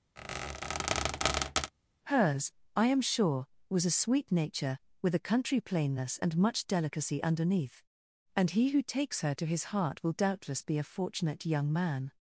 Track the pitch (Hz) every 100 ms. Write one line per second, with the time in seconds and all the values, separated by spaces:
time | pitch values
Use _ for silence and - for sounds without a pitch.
0 | _ - - - - - - - - -
1 | 71 73 - - - - - _ _ _
2 | - 277 180 139 - _ - - 240 269
3 | 240 - 185 135 135 - - 190 170 -
4 | - 269 - 175 156 - 139 135 _ -
5 | 185 165 - 240 - 262 - 180 143 131
6 | 127 - 185 160 208 - - 180 151 -
7 | - 143 160 160 170 196 131 - _ _
8 | _ _ _ - 180 185 262 277 - 254
9 | 285 - 151 143 160 165 - 208 156 -
10 | 170 160 196 190 - 135 - 151 147 -
11 | 180 - 165 143 170 151 147 160 180 135
12 | 135 _ _